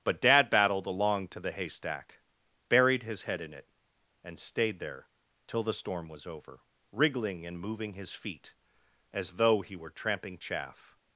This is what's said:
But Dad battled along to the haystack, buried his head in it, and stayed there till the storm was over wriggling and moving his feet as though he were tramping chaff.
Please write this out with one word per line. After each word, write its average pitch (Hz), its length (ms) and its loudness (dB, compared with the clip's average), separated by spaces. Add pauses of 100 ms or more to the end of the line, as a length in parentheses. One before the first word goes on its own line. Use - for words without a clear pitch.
But 92 160 2
Dad 131 300 6
battled 98 380 4
along 98 420 0
to - 100 -12
the 90 120 -4
haystack, 80 680 -8 (500)
buried 127 340 4
his 110 200 -8
head 92 180 -4
in 78 120 -10
it, 69 160 -16 (540)
and 85 160 -10
stayed 110 400 -2
there 69 280 -8 (400)
till 113 160 -2
the 107 100 0
storm 87 360 -6
was 78 160 -14
over 76 360 -12 (320)
wriggling 110 520 0
and 90 120 -6
moving 104 360 -6
his 95 180 -10
feet - 420 -12 (600)
as 87 220 -6
though 110 260 6
he 92 160 -10
were 80 120 -10
tramping 98 480 -4
chaff. - 600 -8 (180)